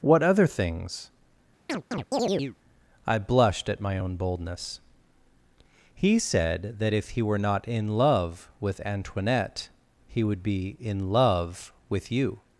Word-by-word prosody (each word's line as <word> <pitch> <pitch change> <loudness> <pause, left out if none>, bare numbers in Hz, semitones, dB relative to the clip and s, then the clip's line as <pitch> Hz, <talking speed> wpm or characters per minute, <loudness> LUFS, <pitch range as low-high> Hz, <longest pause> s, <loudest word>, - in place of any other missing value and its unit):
"What 160 +2 +7
other 190 +2 +7
things?" 85 - -4 2.0
I 110 - +3
blushed 110 -2 +3
at 105 - -2
my 100 -2 -2
own 95 -1 -4
boldness. 90 -1 -5 1.1
"He 205 +5 +4
said 105 - +1
that 110 -1 +1
if 105 -1 0
he 120 - -2
were 105 -2 +1
not 100 0 0
in 110 -2 -2
love 90 - +2
with 100 -2 -4
Antoinette, 100 +4 -2 0.4
he 115 - -1
would 105 -4 -1
be 95 -1 -3
in 100 -5 -4
love 95 -7 +2 0.2
with 100 +2 -4
you." 130 +2 -1
105 Hz, 130 wpm, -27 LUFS, 95-120 Hz, 2.0 s, What